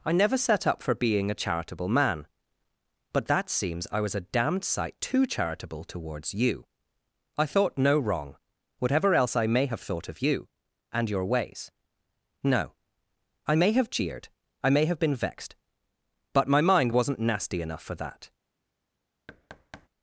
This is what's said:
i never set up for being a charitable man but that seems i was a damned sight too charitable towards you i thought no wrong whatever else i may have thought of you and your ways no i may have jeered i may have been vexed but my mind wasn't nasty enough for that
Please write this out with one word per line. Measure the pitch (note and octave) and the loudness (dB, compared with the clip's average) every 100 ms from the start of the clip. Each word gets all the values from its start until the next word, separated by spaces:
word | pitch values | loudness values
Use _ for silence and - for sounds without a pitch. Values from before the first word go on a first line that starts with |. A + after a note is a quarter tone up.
i | D#3 | 2
never | F3 G3+ B3+ | 2 2 2
set | - G#3 | 2 2
up | D#3 - | 2 0
for | - | -2
being | A#2 A#2+ G#2 G2+ | 0 2 2 0
a | |
charitable | G#2 - E2+ E2 F2 F#2 | -2 -2 -2 -4 -6 0
man | B2 C3 D#2+ D2 _ _ _ _ _ _ _ _ | 2 2 -2 -8 _ _ _ _ _ _ _ _
but | C#3 A2+ | -4 0
that | D3+ G3+ | -2 0
seems | - F#2+ E2+ F2+ | -4 -4 -4 -4
i | G#2+ | -4
was | G#2 | -2
a | G2+ | -4
damned | F2+ A#2+ B2 F#3+ | -2 -2 0 -2
sight | - - E2 _ | -4 -4 -4 _
too | - C4 B3+ | -2 0 0
charitable | - E2 D#2+ E2+ D#2 | 0 -2 -4 -8 -10
towards | E2+ F2 D#2+ D2+ - | -8 -8 -8 -8 -8
you | G2+ B2 C#2+ - _ _ _ _ _ _ - | -2 0 -2 -10 _ _ _ _ _ _ -4
i | |
thought | D3+ G3 G3+ - | 0 2 2 2
no | C3+ D3 | 2 2
wrong | A2+ E2+ C#2+ C#2 _ _ _ _ | 2 -2 -4 -16 _ _ _ _
whatever | B2 D3 G3 | 0 2 4
else | E3 B2 | 4 2
i | A#2+ | 2
may | A2 A#2 C3+ | 2 2 0
have | A2+ | -4
thought | - F2 - | -4 -6 -6
of | E2 | -4
you | C#3+ A2+ - _ _ _ _ | -2 -2 -4 _ _ _ _
and | A#2 A2+ | -4 0
your | G2+ | 0
ways | F#2 B2 F#2 - - _ _ _ _ _ _ _ | 0 0 -2 -10 -18 _ _ _ _ _ _ _
no | C#3 A#2+ D2+ _ _ _ _ _ _ _ | 0 0 -2 _ _ _ _ _ _ _
i | - | 0
may | D#3 F#3 | 2 4
have | A3+ A#3 | 2 0
jeered | - F2 C#2 - _ _ _ | -2 -4 -6 -14 _ _ _
i | C3+ | 2
may | C#3 | 2
have | D#3 E3 | 2 2
been | D3+ | 0
vexed | C3 G2 - - - _ _ _ _ _ _ _ | 0 -4 -6 -18 -18 _ _ _ _ _ _ _
but | C3+ C3+ | 0 4
my | C#3+ | 4
mind | E3+ F#3 B2 | 6 4 4
wasn't | A#2+ A#2+ C#3 | 2 0 0
nasty | A2+ G#2 - F2+ | 0 -2 -4 -4
enough | D#2+ D#2+ | -4 -8
for | - E2+ | -8 -8
that | D#2 - - _ _ _ _ _ _ _ _ _ - - _ - _ - _ _ | -8 -10 -20 _ _ _ _ _ _ _ _ _ -20 -20 _ -20 _ -20 _ _